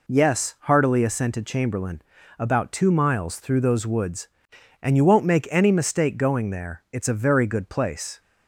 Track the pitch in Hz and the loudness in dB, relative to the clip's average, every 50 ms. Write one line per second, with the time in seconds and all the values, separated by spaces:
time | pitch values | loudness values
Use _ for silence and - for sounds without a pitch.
0 | _ - 127 135 151 156 123 - - - - _ - - 143 147 139 131 127 123 | _ 0 2 2 4 2 2 -2 -6 -8 -10 _ 0 2 4 4 4 4 2 2
1 | 117 113 - - 131 120 - 120 110 - - 131 131 120 104 98 92 92 85 80 | 2 0 0 -2 -4 -4 -4 -6 -8 -6 -4 -2 -2 -2 -2 -4 -6 -6 -8 -12
2 | _ _ _ - - - - - 117 117 127 120 90 - - - 185 190 180 156 | _ _ _ -20 -20 -20 -10 -8 -2 0 0 0 0 -4 -4 0 2 2 4 4
3 | 147 147 131 107 85 85 - - - - 131 131 123 127 120 113 101 113 113 113 | 2 2 0 0 -4 -6 -8 -10 -4 -2 0 0 2 2 0 0 -2 -2 -2 -2
4 | 101 90 85 - - _ _ _ _ _ - - _ _ _ _ - 135 139 139 | -2 -4 -6 -10 -14 _ _ _ _ _ -20 -20 _ _ _ _ -2 2 2 4
5 | 139 175 208 214 - 175 175 160 - - - 175 190 208 196 175 147 - - 175 | 6 6 6 4 4 2 0 0 0 0 0 2 4 4 2 2 0 -2 -2 -2
6 | 160 139 - 113 131 135 139 123 110 101 98 90 87 87 85 - _ _ - 127 | -2 -2 -2 -2 -2 0 0 -2 -2 -4 -6 -6 -8 -10 -12 -12 _ _ -10 -6
7 | - - 117 104 113 139 143 135 120 104 113 107 92 _ - 139 131 92 73 - | -4 -4 -4 0 0 2 2 2 2 0 -2 -4 -6 _ -4 -4 -4 -4 -4 -8
8 | - - - _ _ _ _ _ _ | -12 -14 -14 _ _ _ _ _ _